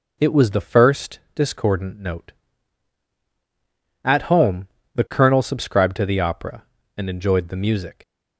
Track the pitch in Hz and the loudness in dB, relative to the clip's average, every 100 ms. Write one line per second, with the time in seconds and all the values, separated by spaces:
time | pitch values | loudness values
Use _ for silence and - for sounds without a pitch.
0 | _ _ 151 147 117 104 - 120 127 139 | _ _ 0 2 2 0 0 4 4 2
1 | - - _ - 147 - 107 95 95 104 | -10 -18 _ -6 -6 -2 -2 -2 -4 -10
2 | 98 87 - _ _ _ _ _ _ _ | -10 -10 -14 _ _ _ _ _ _ _
3 | _ _ _ _ _ _ _ _ _ _ | _ _ _ _ _ _ _ _ _ _
4 | 127 139 - 240 117 92 98 _ _ - | -2 -2 2 2 4 0 -10 _ _ -6
5 | 113 - 131 135 - 127 - 101 92 92 | -4 2 4 4 0 -8 -2 2 2 0
6 | 98 98 85 82 - 110 _ _ _ - | -2 -2 -2 -4 -10 -14 _ _ _ -10
7 | 95 92 98 92 85 95 104 107 87 _ | -8 -4 0 0 0 -4 -2 -2 -4 _
8 | _ _ _ | _ _ _